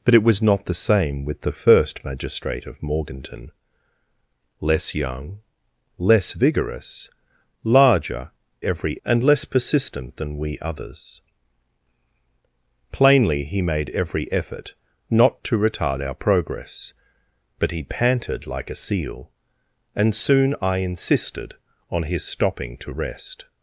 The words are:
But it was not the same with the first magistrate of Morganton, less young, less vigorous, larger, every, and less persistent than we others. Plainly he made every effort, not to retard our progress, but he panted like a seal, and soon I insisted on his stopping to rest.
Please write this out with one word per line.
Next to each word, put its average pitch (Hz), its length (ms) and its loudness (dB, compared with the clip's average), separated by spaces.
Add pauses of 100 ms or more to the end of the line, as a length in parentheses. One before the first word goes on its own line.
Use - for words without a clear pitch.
But 120 120 6
it 107 80 8
was 110 180 4
not 104 240 4
the 92 80 -4
same 73 520 0
with 71 160 -6
the - 100 -2
first 95 520 4
magistrate 67 640 -8
of 65 160 -14
Morganton, 67 680 -6 (1080)
less 78 360 0
young, 71 440 -6 (600)
less 98 340 4
vigorous, 82 760 -2 (540)
larger, 110 680 2 (280)
every, 85 460 -4
and 117 180 2
less 143 220 4
persistent - 720 -2
than 76 200 -6
we 76 220 -4
others. - 600 -10 (1700)
Plainly 117 520 4
he 92 180 -2
made 78 280 0
every 85 400 -4
effort, - 440 -6 (360)
not 113 360 4
to 110 120 0
retard 71 480 0
our 67 80 -6
progress, - 800 -2 (680)
but 87 120 0
he 80 120 -4
panted 120 640 -2
like 67 240 -6
a 73 60 -6
seal, 65 540 -4 (680)
and 107 180 2
soon 135 480 2
I 95 160 0
insisted - 760 -2 (360)
on 85 140 0
his 80 220 -4
stopping 62 520 -2
to - 140 -10
rest. - 540 -8 (160)